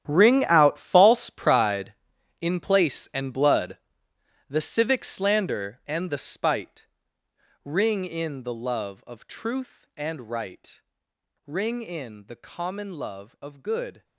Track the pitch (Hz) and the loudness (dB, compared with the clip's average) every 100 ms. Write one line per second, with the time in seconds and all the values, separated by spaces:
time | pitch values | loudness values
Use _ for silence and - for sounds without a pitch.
0 | - 156 214 269 - 165 147 - - 180 | 0 4 6 6 4 6 6 4 4 8
1 | 208 240 - - 160 127 110 101 95 _ | 8 6 0 0 2 4 4 -2 -6 _
2 | _ _ _ _ 170 180 - 196 160 - | _ _ _ _ -4 -4 2 2 2 -2
3 | - 135 135 131 147 120 90 - _ _ | -8 -6 -6 2 2 2 -2 -12 _ _
4 | _ _ _ _ _ 147 - - 220 254 | _ _ _ _ _ -4 -2 0 0 0
5 | - - 196 214 180 110 101 117 - 156 | -2 -2 0 0 -2 -4 -6 -10 -8 -6
6 | 180 143 - - 165 123 95 - _ _ | -4 -6 -6 -2 -2 -2 -6 -20 _ _
7 | _ _ _ _ _ _ 143 165 220 208 | _ _ _ _ _ _ -6 -2 0 -2
8 | 185 165 165 139 123 117 123 120 101 98 | -4 -6 -6 -6 -8 -6 -4 -4 -4 -10
9 | - 120 - - 226 262 254 _ _ - | -16 -18 -16 -8 -6 -6 -8 _ _ -8
10 | 151 160 110 117 101 92 - - _ _ | -8 -8 -6 -6 -6 -12 -20 -20 _ _
11 | _ _ _ _ - 160 220 240 208 170 | _ _ _ _ -10 -6 -4 -6 -8 -8
12 | 123 107 104 120 - - 175 196 208 165 | -10 -12 -16 -18 -16 -8 -8 -6 -10 -8
13 | 117 98 104 _ 147 143 190 214 113 92 | -8 -10 -16 _ -18 -14 -6 -6 -6 -12
14 | _ | _